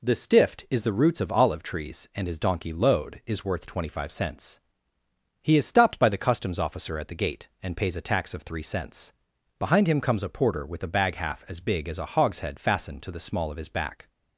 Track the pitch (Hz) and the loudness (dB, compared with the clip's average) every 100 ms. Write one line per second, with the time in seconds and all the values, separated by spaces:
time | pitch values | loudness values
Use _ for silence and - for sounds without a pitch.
0 | 117 117 - 226 - - - 123 113 101 | 2 0 6 6 6 0 -4 0 0 4
1 | 156 165 90 101 123 80 - 87 73 - | 2 2 0 4 4 2 -6 -6 -6 -8
2 | - - 90 78 101 87 82 80 123 92 | -8 -6 -4 0 0 0 -4 0 2 2
3 | 71 - - 104 98 87 - - 80 - | -2 -12 -6 -4 -2 -4 -4 -6 -4 -6
4 | 73 - 85 69 - - _ _ _ _ | -6 -2 -4 -4 -8 -8 _ _ _ _
5 | _ _ _ _ - 156 - - 240 - | _ _ _ _ 2 4 6 6 6 4
6 | 117 101 - 120 98 85 80 - - 78 | 2 4 0 0 -2 -2 -4 -4 -4 -4
7 | 73 82 95 - - _ 92 85 95 82 | -6 -4 -4 -4 -16 _ -8 -2 -2 -4
8 | - 98 - 87 - 80 - 95 67 - | -2 -2 -2 -8 -8 -6 -2 -4 -4 -6
9 | - _ _ _ _ _ 131 175 180 151 | -6 _ _ _ _ _ 2 4 4 2
10 | - 110 95 - 123 78 71 85 85 98 | 2 -2 -2 0 0 0 -6 -8 -2 0
11 | 95 80 80 - - 85 117 87 76 82 | 0 -2 -6 -6 -10 -8 -2 -2 -2 -6
12 | 78 - 131 - 76 71 - 101 - 71 | -2 0 2 0 -6 -4 -2 0 -2 -6
13 | - 87 - 92 78 76 80 90 76 - | -10 -6 -4 -2 -2 -6 -6 -4 -6 -8
14 | - _ _ | -20 _ _